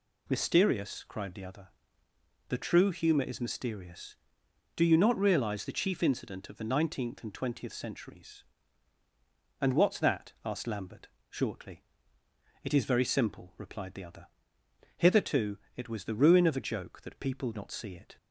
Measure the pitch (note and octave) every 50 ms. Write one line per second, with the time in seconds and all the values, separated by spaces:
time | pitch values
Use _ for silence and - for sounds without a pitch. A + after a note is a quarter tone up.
0 | _ _ _ _ _ - C#3 - - - - E3+ G3+ G#3 C3 G2+ G#2 - - -
1 | - - - A2 G2+ F#2+ F2+ G2+ F#2+ F#2 F#2 G#2 F#2+ - _ _ _ _ _ _
2 | _ _ _ _ _ _ _ _ _ _ C3+ B2 - - - F3 G3 G3+ F3 -
3 | - D#3+ D#3 C#3+ C3 B2+ B2 - B2 A2+ - - - A#2+ G#2+ G2+ F2+ F2 F2 -
4 | - - - _ _ _ _ _ _ _ _ _ _ _ _ - E3+ E3+ E3 D#3+
5 | F#3+ A#3 A#3+ G3+ G3 G3+ F#3 D3 A#2+ G#2+ G#2+ G#2 - - - - - F#3+ F#3 -
6 | E3+ D3+ B2+ - - - G2 F#2+ - - G#2 - A2+ A2 B2+ C#3+ E3 D3+ - -
7 | B2 A#2 - - - G#2+ - - C3+ B2 A#2 - - A2+ - - - A2+ - -
8 | - - - F2+ F2 - - - _ _ _ _ _ _ _ _ _ _ _ _
9 | _ _ _ _ _ _ _ _ _ _ _ _ C3+ C3+ B2+ C#3+ G3+ - - -
10 | D#3+ C3 G2 - - - _ _ _ A#2 G#2 - - A#2+ G#2+ G2+ F#2+ F2+ G#2 -
11 | - - _ _ _ _ - - C3+ A2 G2 - - G2+ F2 - _ _ _ _
12 | _ _ _ _ _ _ _ _ _ _ _ _ - C#3+ D3 C#3+ A2 - B2+ A#2+
13 | B2+ - - C#3 A#2+ G#2 - - F#2+ F#2+ _ - G#2 - - - F#2+ F#2+ - G2+
14 | F#2 F2 - E2+ E2 _ _ _ _ _ _ _ _ _ _ _ - _ _ _
15 | E3+ F3+ F3+ G#3+ - - - C3 G#2+ G#2 G2+ - _ _ _ - A#2+ - A2+ G#2
16 | - - A2 G#2+ C3+ E3 F3+ F3+ F3+ E3 C3 C3 A2+ - A#2+ G2 F2+ - - -
17 | - - - _ - C3+ C3 - C3+ A#2+ A2 G#2+ G#2 - - - - G2+ F2+ F2
18 | - _ - _ _ _